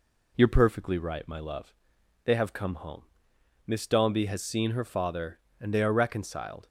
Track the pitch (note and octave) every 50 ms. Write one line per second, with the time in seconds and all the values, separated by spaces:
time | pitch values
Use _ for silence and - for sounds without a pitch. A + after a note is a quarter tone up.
0 | _ _ _ _ _ _ _ - A#2+ A2+ - C3 A#2+ A2 - - - - F#2 E2+
1 | D#2+ E2+ D#2+ D#2 - - D#2 D#2 D#2 D2+ D2 C#2+ - - _ _ _ _ _ _
2 | _ _ _ _ _ - A#2 A#2 A2+ F#2+ _ - G2+ F#2 F2+ E2 - D#2+ D2 -
3 | - _ _ _ _ _ _ _ _ _ _ _ _ - A2+ A2 - - A#2 A2+
4 | A2 A2 G#2 G#2+ G#2+ G2 G2+ G2 - - - A2+ A2+ A2+ A2+ B2 A#2 - - G2
5 | F2+ F2 E2+ E2+ E2 D#2+ - _ _ _ _ _ - G#2 G#2 G#2+ G#2+ G#2+ G#2+ A2+
6 | A#2 A#2 - A2 F#2+ - - C#2+ A1+ G#1 - - - _